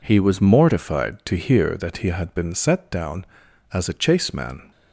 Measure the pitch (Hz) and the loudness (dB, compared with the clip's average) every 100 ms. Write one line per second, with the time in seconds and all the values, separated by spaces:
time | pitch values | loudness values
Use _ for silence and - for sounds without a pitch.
0 | - 104 98 92 98 117 160 85 - 76 | 4 4 4 4 6 6 6 2 -4 -4
1 | 57 - - 90 - 123 80 87 90 - | -4 -8 -6 -6 2 2 2 -4 -8 -4
2 | 95 87 85 - 85 87 - 185 _ 90 | -4 -4 -6 -4 -6 -4 -2 -2 _ -8
3 | 80 85 - _ _ _ _ 92 90 - | -6 -10 -12 _ _ _ _ -6 -6 -2
4 | - 175 - - 62 65 - _ _ | 0 0 -2 -8 -8 -12 -18 _ _